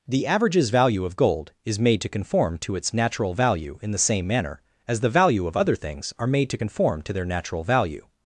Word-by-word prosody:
The 130 +2 -1
averages 190 - +3
value 120 -6 +3
of 90 0 -7
gold - - +1
is 110 -2 -3
made 115 -2 +3
to - - -4
conform 90 -4 -1
to 100 - -5
its 90 - -3
natural 115 -5 -1
value 90 - 0
in 105 - -6
the 100 - -4
same 95 0 +2
manner 125 +5 -2 0.3
as 120 -1 -1
the 125 - +1
value 115 - +4
of 80 - -8
other - - +2
things 75 -1 -8
are 115 - -2
made 140 0 +1
to - - -4
conform 100 -8 -1
to 105 - -7
their 95 -2 -4
natural 90 -2 -5
value. - - 0
105 Hz, 225 wpm, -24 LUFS, 90-125 Hz, 0.3 s, value